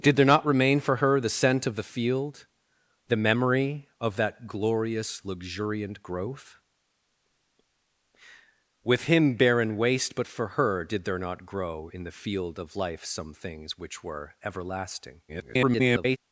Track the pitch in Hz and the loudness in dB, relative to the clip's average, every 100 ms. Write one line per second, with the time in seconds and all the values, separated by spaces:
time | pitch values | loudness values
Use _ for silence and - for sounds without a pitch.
0 | 147 135 135 151 151 135 131 143 139 127 | 6 6 8 6 6 4 4 4 2 2
1 | 139 139 113 - 131 131 131 110 - 123 | 2 2 0 2 2 2 -2 -4 -8 -2
2 | 117 131 147 143 - _ _ _ _ _ | 0 0 -4 -10 -20 _ _ _ _ _
3 | _ 110 110 117 127 131 135 147 - _ | _ 2 4 4 4 2 0 -4 -14 _
4 | 113 104 107 - 120 101 107 113 113 110 | -4 -2 -2 -4 -10 -2 0 0 -2 -4
5 | 110 - 98 92 90 90 107 107 101 101 | -6 -8 -8 -8 -8 -6 -4 -4 -6 -10
6 | - 90 101 135 - - _ _ _ _ | -8 -6 -6 -10 -18 -20 _ _ _ _
7 | _ _ _ _ _ _ _ _ _ _ | _ _ _ _ _ _ _ _ _ _
8 | _ _ - - _ _ _ _ 113 120 | _ _ -20 -20 _ _ _ _ 2 2
9 | - 165 151 113 127 120 110 104 117 127 | 4 6 6 6 4 4 0 0 0 0
10 | - - 120 - 107 - 123 95 82 104 | -2 -4 -6 -6 -4 0 0 0 -2 -4
11 | 87 92 90 90 92 98 90 80 82 92 | -4 -4 -6 -8 -8 -6 -6 -8 -12 -12
12 | 87 - 110 98 87 80 82 98 92 82 | -12 -10 -6 -4 -4 -8 -10 -6 -6 -6
13 | - - 78 76 92 78 78 - 85 - | -8 -8 -10 -12 -12 -12 -12 -12 -12 -12
14 | 87 76 73 _ 104 92 90 92 92 - | -10 -10 -12 _ -10 -8 -8 -8 -8 -10
15 | - 69 _ 82 - 127 131 117 127 120 | -14 -20 _ -14 -4 0 2 4 2 2
16 | 123 131 _ | 0 -2 _